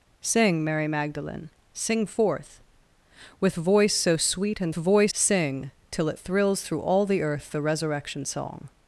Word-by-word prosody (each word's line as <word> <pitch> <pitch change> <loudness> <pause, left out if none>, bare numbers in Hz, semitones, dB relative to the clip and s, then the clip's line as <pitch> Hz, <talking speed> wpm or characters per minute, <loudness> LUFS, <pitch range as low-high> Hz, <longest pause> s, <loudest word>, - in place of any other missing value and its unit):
Sing, 200 -9 +3
Mary 155 0 -1
Magdalene, 150 +2 -5 0.2
sing 225 -1 -1
forth 215 +3 -2 0.8
With 190 -2 +1
voice 200 +4 +4
so 170 -2 +3
sweet 200 +6 0
and 165 -4 -3
voice, 200 +4 +4
Sing, 140 -9 +1 0.2
till 165 -3 -2
it - - -8
thrills 195 0 +1
through 160 -3 -5
all 195 +3 +2
the 195 -4 0
earth 145 -2 -4
The 150 - -3
Resurrection 150 -2 -3
Song! - - -7
170 Hz, 150 wpm, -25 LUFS, 150-200 Hz, 0.8 s, voice